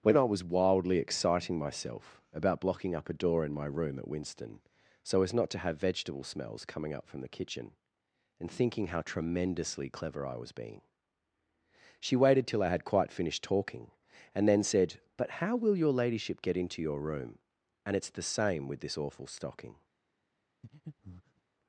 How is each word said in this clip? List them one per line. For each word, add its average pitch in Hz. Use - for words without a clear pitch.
When 110
I 139
was 104
wildly 90
exciting 87
myself -
about 85
blocking 92
up 76
a 85
door 82
in 73
my 73
room 71
at -
Winston, 62
so 95
as 92
not 117
to 98
have 82
vegetable 87
smells 55
coming 76
up -
from 69
the 65
kitchen, 58
and 85
thinking 113
how 82
tremendously 85
clever 73
I 64
was 58
being, 55
she -
waited 131
till 107
I 90
had 87
quite -
finished 82
talking, -
and 101
then 104
said, 92
'But -
how 208
will 220
your 156
ladyship 120
get 87
into 90
your 76
room?' 71
And 101
it's -
the -
same 85
with 69
this -
awful 71
stocking." -